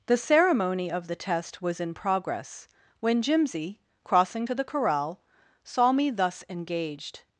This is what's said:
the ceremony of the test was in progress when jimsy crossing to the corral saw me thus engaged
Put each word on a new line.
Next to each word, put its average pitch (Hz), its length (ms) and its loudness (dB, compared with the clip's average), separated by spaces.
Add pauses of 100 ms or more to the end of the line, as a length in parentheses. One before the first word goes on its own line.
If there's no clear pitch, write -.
the 240 100 4
ceremony 214 720 2
of 175 160 -4
the 170 80 -4
test 170 460 -4
was 175 180 -2
in 170 140 -4
progress 175 720 -4 (320)
when 233 220 2
jimsy 226 580 0 (240)
crossing 196 440 2
to 240 120 -4
the 262 100 -2
corral 175 560 -2 (440)
saw 247 280 2
me 277 180 2
thus 190 380 -2
engaged 165 760 -6 (180)